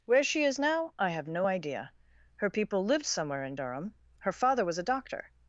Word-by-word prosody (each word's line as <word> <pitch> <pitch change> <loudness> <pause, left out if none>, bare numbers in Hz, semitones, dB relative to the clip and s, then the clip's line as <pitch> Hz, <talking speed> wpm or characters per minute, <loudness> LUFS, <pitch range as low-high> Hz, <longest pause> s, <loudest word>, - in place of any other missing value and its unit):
Where 255 +4 +6
she 295 +1 +3
is 275 -2 +3
now 320 +3 +1
I 190 -2 +2
have 155 -2 -5
no 175 +4 0
idea. 180 -8 -2 0.5
Her 205 - +1
people 200 -2 0
lived 295 +6 +2
somewhere 145 - -1
in 135 +1 -7
Durham. 140 - -6 0.2
Her 195 - -1
father 250 -1 +3
was 170 0 -2
a 180 - -4
doctor." 260 - -2
195 Hz, 210 wpm, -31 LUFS, 165-265 Hz, 0.5 s, Where